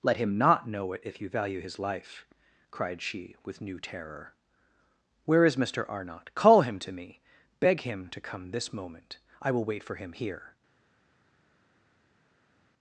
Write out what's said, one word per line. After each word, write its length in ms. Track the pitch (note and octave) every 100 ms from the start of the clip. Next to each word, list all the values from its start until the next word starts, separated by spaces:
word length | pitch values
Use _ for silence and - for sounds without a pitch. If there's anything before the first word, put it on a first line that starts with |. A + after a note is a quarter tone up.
"Let 140 | C3 G#2+
him 200 | A2 G2+
not 300 | C#3+ E3+ A#2
know 260 | G#2 F#2+
it 80 | F#2
if 180 | - -
you 80 | G2
value 320 | A#2 G2+ F#2+
his 160 | F#2 G2
life!" 480 | G2 F#2+ - - - _ _ _ _
cried 320 | - F#2 F2+
she, 320 | - F2+ F2+ -
with 160 | - -
new 180 | G2+ F2+
terror. 540 | - F2+ D#2 D2+ - _ _ _ _ _ _ _ _ _
"Where 200 | - E3
is 140 | E3 C3
Mister 280 | A#2+ - -
Arnott? 460 | G#2 F2+ E2 -
call 280 | - G#3 A3
him 180 | B2 G2
to 120 | -
me, 300 | F2+ F#2 - _ _ _ _
beg 220 | F3+ E3+
him 280 | B2+ G2+ F2+
to 120 | -
come 280 | - G2+ F2+
this 240 | A2+ -
moment; 460 | G#2 F2+ E2 _ - _ -
I 80 | C#3
will 140 | B2
wait 180 | A2 G#2+
for 140 | - F#2+
him 160 | F#2+
here." 460 | - A2 E2 - _ _ _ _ _ _ _ _ _ _ _ _ _ _ _ _ _ _ _ _ _ _ _